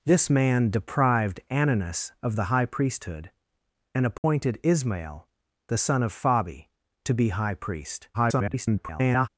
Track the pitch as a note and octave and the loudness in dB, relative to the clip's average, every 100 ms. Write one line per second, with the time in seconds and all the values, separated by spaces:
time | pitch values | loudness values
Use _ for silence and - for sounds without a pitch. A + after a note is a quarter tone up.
0 | - F3 - C#3 C3 B2 A#2 G2+ - - | 4 2 4 4 4 4 2 0 -2 2
1 | C3 A#2+ G#2 F2+ _ C#3 D3 A2+ E2+ E2+ | 4 4 0 -4 _ 0 2 2 -2 -6
2 | - _ B2 A2 F#2 B2+ A#2+ - C#3 - | -10 _ -4 -2 0 0 0 0 -2 -2
3 | - D#2 E2 _ _ _ _ _ _ C3 | -10 -10 -12 _ _ _ _ _ _ -2
4 | B2 - D#3+ D3+ C3 A2 D#3+ E3+ B2+ F#2 | -2 0 0 2 0 0 0 2 0 -4
5 | D#2+ D2+ _ _ _ _ _ A#2 - C3+ | -6 -12 _ _ _ _ _ -2 0 0
6 | A#2 - C3+ A#2+ F2+ C2 - _ _ _ | 0 0 2 2 0 -10 -20 _ _ _
7 | - A#2+ A2+ F#2 G#2+ F#2+ - E2 - - | -2 2 2 0 -2 -4 -6 -8 -8 -14
8 | - - A#2 C3 G#2 B2+ - G#2+ - D#2+ | -10 -2 0 0 -2 -2 -2 -2 -4 -2
9 | C3 B2+ B2 | 0 2 0